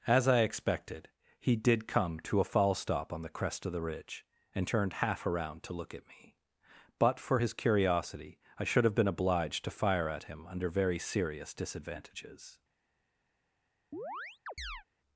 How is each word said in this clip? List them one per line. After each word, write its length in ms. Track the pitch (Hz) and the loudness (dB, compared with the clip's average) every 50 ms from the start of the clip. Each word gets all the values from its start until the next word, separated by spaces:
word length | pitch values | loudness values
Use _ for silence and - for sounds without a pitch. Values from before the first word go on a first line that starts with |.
| _ | _
As 200 | - 120 131 120 | 4 4 4 6
I 140 | 131 127 120 | 6 4 4
expected, 680 | 113 107 - - _ - - - _ - 85 80 - - _ _ _ _ _ _ | 4 2 0 -2 _ 0 0 0 _ -10 -12 -12 -12 -18 _ _ _ _ _ _
he 160 | - 131 120 | 2 2 2
did 320 | 110 107 120 117 113 110 | 4 4 4 4 4 0
come 320 | - - 120 95 85 82 78 | 0 0 0 0 0 -4 -6
to 180 | - - - 98 | -4 0 2 2
a 40 | 92 | 2
fall 300 | - - 110 101 98 95 | 4 4 4 4 4 4
stop 400 | - - - 87 73 76 - | 0 -2 -2 -2 -2 -2 -4
on 120 | - 82 | -6 -8
the 60 | 80 78 | -8 -8
crest 380 | _ - 98 85 - - - | _ -4 -4 -4 -4 -4 -6
of 60 | 90 | -4
the 100 | 85 85 | -4 -2
ridge, 420 | 82 82 78 80 - - - - _ _ _ _ _ _ _ | -4 -4 -6 -8 -10 -12 -16 -16 _ _ _ _ _ _ _
and 120 | 95 95 | -4 -2
turned 280 | - - 110 101 95 - | 0 0 0 0 0 -2
half 320 | - - 110 98 - - | -2 -2 -2 -2 -2 -2
around 380 | 95 85 85 82 78 78 80 - | -2 -2 -2 -4 -6 -8 -12 -10
to 80 | - | -8
look 200 | 90 85 82 _ | -8 -8 -8 _
at 140 | - 69 _ | -12 -14 _
me. 300 | - - - - - _ _ _ _ _ _ _ _ - - - _ _ _ | -18 -20 -20 -20 -20 _ _ _ _ _ _ _ _ -20 -20 -20 _ _ _
But 180 | - 123 131 - | 2 4 4 0
for 220 | - - 135 117 | 0 0 2 2
his 140 | 120 113 | 2 0
curiosity 840 | - - - 127 107 101 95 92 87 85 - - - 76 76 85 - _ _ _ - - | -2 0 2 4 4 6 6 4 4 2 0 -4 -12 -12 -14 -16 -18 _ _ _ -8 -6
I 60 | 101 | -4
should 200 | - - 127 117 | 2 2 4 4
have 100 | 113 101 | 6 4
been 120 | 117 101 | 4 2
obliged 580 | 101 85 - 92 92 90 87 82 76 - - - | 2 2 2 2 2 4 2 2 -2 -4 -6 -6
to 60 | 107 | -8
fire 400 | - - 110 101 95 90 82 78 | -4 0 2 2 2 2 0 -2
at 140 | 78 - - | -4 -6 -8
him 200 | - 78 78 80 | -12 -14 -14 -12
under 220 | 87 92 90 90 87 | -8 -6 -4 -4 0
very 300 | 82 98 95 92 87 85 | 2 2 2 2 0 -2
serious 560 | - - - 110 90 80 76 76 73 - - | -4 -2 -2 0 0 0 -4 -8 -10 -12 -8
disadvantages. 1040 | - - - - - 104 87 85 76 - - _ - - 87 73 - - - - _ _ _ _ _ _ _ _ _ _ _ _ _ _ _ _ _ _ _ _ _ _ _ _ _ _ _ 285 349 494 640 906 - 932 - - _ _ - - - 1077 1077 1077 960 762 _ _ _ _ _ _ | -8 -8 -8 -8 -10 -10 -8 -10 -10 -12 -14 _ -16 -16 -16 -18 -18 -20 -20 -20 _ _ _ _ _ _ _ _ _ _ _ _ _ _ _ _ _ _ _ _ _ _ _ _ _ _ _ -10 -10 -8 -8 -8 -10 -10 -12 -14 _ _ -14 -10 -10 -8 -8 -8 -12 -14 _ _ _ _ _ _